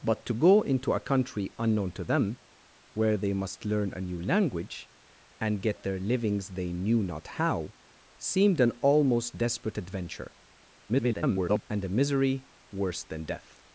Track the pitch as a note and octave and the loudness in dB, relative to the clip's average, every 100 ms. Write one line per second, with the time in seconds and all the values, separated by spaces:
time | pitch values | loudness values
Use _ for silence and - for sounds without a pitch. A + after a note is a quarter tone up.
0 | A2 A2 - A2+ E3 G#3 - C3+ - F#2+ | 0 -2 -2 2 6 6 4 0 0 -2
1 | - C3+ B2+ - F#2+ - A2+ G#2+ F#2+ - | 0 0 0 -4 -6 -2 0 2 -2 -6
2 | F2 D3 G#2 B2 - - - - - A2 | -2 0 0 -4 -14 -20 -20 -20 -10 0
3 | A2 G#2+ G2 G2 F#2+ - G#2 G#2+ G2+ - | 2 2 0 0 -2 -6 -2 0 0 -4
4 | F#2 F2 F2+ F#3 F3 F2 F#2+ - - - | -6 -4 0 0 0 -2 -8 -12 -16 -20
5 | - - - - A2 G#2 G#2+ G2+ G2 F#2+ | -20 -20 -20 -6 -2 0 -2 -2 -4 -4
6 | G2 B2 A2+ G2+ F#2+ F#2 F2+ F2 G2 A2+ | -2 0 0 -2 -4 -6 -4 -2 0 2
7 | F#2+ D#2+ - - E3 G2 D#2+ - - - | 0 -4 -8 -2 -2 -2 -4 -12 -20 -20
8 | - - - F#3 G3+ D#3 A#2+ - C#3 D3+ | -20 -12 -4 2 4 4 2 4 2 4
9 | C#3 A#2+ - F#2 A#2 - A2 - F2+ F#2+ | 4 2 0 -2 -2 -2 -6 -6 -6 -6
10 | F2+ - - - - - - - - B2+ | -6 -8 -12 -16 -20 -20 -20 -20 -2 0
11 | A#2+ G#2+ D3 F#2+ F2 G#2+ - G#2 F#2 G2+ | 2 0 0 0 0 0 -2 -4 0 0
12 | C#3+ C#3 C3+ C3 - - - G2 G2 F2 | 2 2 0 0 -8 -20 -12 -4 -4 -4
13 | - D#2+ D#2+ E2 - - - | -8 -8 -6 -8 -10 -20 -20